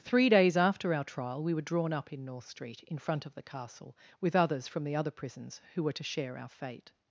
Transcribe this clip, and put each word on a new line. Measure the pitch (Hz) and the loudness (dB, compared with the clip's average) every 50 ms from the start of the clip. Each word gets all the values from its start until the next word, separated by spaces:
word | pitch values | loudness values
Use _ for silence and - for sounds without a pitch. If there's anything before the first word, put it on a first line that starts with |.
Three | _ - - 247 254 247 | _ 2 4 4 6 8
days | 214 196 185 180 160 | 8 8 8 8 6
after | 180 175 190 190 - - 180 160 | 6 4 4 2 0 -2 -2 0
our | 147 139 | 0 -2
trial | - - - 127 123 127 143 156 | -6 -6 -6 -6 -6 -4 -4 -2
we | 170 165 | -2 -2
were | 156 | -2
drawn | 147 - 170 170 165 160 160 | -2 -2 -2 0 0 0 -2
up | 147 - - | -4 -6 -8
in | 151 139 131 | -12 -12 -10
North | 131 127 123 - | -10 -12 -12 -14
Street | - - - 131 117 117 - - | -14 -14 -12 -12 -12 -12 -16 -10
in | - 165 | -10 -10
front | 139 - - 160 147 - | -6 -2 -2 -2 -2 -4
of | 151 _ | -10 _
the | - - | -16 -16
Castle | - - 135 120 120 - - - 131 - _ - - _ _ | -12 -12 -12 -12 -12 -14 -18 -18 -18 -20 _ -20 -20 _ _
with | - 175 151 | -2 2 4
others | 185 170 151 156 131 127 | 4 4 4 2 -4 -4
from | - - 165 147 | -6 -6 -6 -4
the | 147 147 | -2 -2
other | 147 156 151 | -2 -2 -4
prisons | - - - 123 - 127 120 123 - - _ - - | -6 -8 -12 -10 -10 -12 -14 -14 -16 -18 _ -8 -6
who | 185 156 | -4 -2
were | 151 135 | -2 -4
to | - 151 | -4 -8
share | - - 160 139 127 127 123 | -6 -6 -6 -6 -6 -8 -12
our | 123 127 | -12 -14
fate. | - _ 143 131 120 - _ - _ _ _ _ | -12 _ -10 -10 -10 -14 _ -20 _ _ _ _